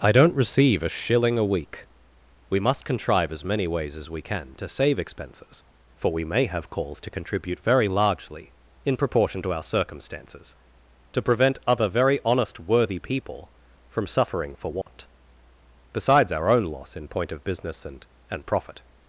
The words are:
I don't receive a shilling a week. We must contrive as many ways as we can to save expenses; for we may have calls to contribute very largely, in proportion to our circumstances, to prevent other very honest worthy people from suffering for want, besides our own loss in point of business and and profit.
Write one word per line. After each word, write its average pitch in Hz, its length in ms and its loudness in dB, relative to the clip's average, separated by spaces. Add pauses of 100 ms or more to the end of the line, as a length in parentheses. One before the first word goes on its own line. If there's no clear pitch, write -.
I 104 80 4
don't 139 220 8
receive 131 480 4
a 82 80 -2
shilling 120 480 2
a 113 80 2
week. 92 400 -2 (640)
We 98 100 2
must 117 260 0
contrive 95 460 2
as 76 140 -10
many 98 220 0
ways 78 280 -4
as 76 140 -12
we 80 140 -8
can 80 320 -8
to 95 120 -8
save 139 300 0
expenses; - 680 -10 (320)
for - 160 0
we 82 140 -2
may 104 220 0
have 85 240 -6
calls 73 300 -6
to - 100 -12
contribute 90 480 -6
very 120 280 2
largely, 95 640 -2 (300)
in 131 140 0
proportion 107 460 2
to 90 100 -2
our 82 80 -2
circumstances, 73 960 -6 (560)
to 127 100 -2
prevent 123 460 2
other 113 200 2
very 131 380 2
honest 123 340 0
worthy 98 380 2
people 80 560 -8 (340)
from 104 200 -4
suffering 80 480 0
for 82 180 -8
want, - 340 -10 (840)
besides 120 400 4
our 80 160 0
own 117 160 4
loss 71 320 -8
in 76 100 -10
point 85 240 -4
of 76 140 -10
business 87 400 -6
and 69 220 -14 (240)
and 78 160 -8
profit. - 340 -4 (300)